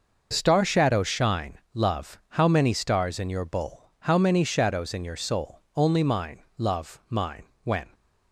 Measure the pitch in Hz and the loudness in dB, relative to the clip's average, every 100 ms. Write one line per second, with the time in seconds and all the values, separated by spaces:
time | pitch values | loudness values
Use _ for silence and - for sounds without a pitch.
0 | _ _ _ - - 175 196 180 143 113 | _ _ _ -2 4 4 4 4 4 2
1 | 92 - 117 87 71 - _ 117 104 76 | 0 0 0 0 -6 -16 _ -2 0 0
2 | - - _ - 165 160 135 104 - 101 | -10 -20 _ 2 4 4 2 0 0 0
3 | 90 90 92 92 85 95 78 - _ _ | 0 -4 -6 -6 -4 -4 -6 -10 _ _
4 | - 175 185 180 165 - 110 90 85 95 | 0 2 4 2 0 0 0 -2 -6 -8
5 | 87 82 - 104 76 - _ - 156 165 | -10 -10 -4 -4 -4 -14 _ 0 2 2
6 | 151 107 80 71 _ - 113 87 80 - | 2 0 -4 -12 _ -4 -2 -2 -6 -20
7 | _ 113 85 73 - _ 117 98 - _ | _ -4 -4 -8 -20 _ -4 -4 -6 _
8 | _ _ _ | _ _ _